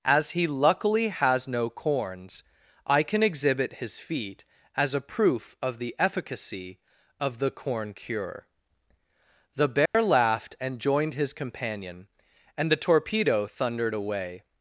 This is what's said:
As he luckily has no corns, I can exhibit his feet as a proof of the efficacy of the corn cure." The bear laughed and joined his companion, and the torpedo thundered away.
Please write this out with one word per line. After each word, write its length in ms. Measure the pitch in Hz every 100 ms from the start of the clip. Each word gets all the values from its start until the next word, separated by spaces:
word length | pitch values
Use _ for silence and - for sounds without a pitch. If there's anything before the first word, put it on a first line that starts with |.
As 260 | - 147 156
he 160 | 175 170
luckily 640 | 139 147 180 214 220 220
has 380 | - 135 131 135
no 220 | 120 117
corns, 760 | - 156 139 98 92 95 - _ _ _ _ -
I 160 | 143
can 180 | 151 214
exhibit 520 | 214 151 139 131 131
his 240 | - 113 -
feet 480 | - 156 101 98 - _ _
as 200 | - 139
a 60 | 139
proof 540 | - - 208 123 - -
of 160 | 131 117
the 180 | 123 -
efficacy 800 | 185 185 - 127 - 98 92 92 _ _ _ _
of 200 | 139 117
the 120 | 135
corn 420 | - 143 117 107
cure." 560 | 101 - 110 92 - _ _ _ _ _ _ _ _ _ _ _
The 120 | - 143
bear 340 | 120 147 226
laughed 540 | 220 139 117 113 - -
and 180 | 131 127
joined 360 | 139 143 156
his 180 | 135 139
companion, 760 | - 131 - 117 104 92 87 98 _ _ _ _ -
and 140 | 160
the 60 | 156
torpedo 680 | - 160 - 214 170 110
thundered 520 | 104 - 123 117 117
away. 480 | 110 101 101 90 90 _ _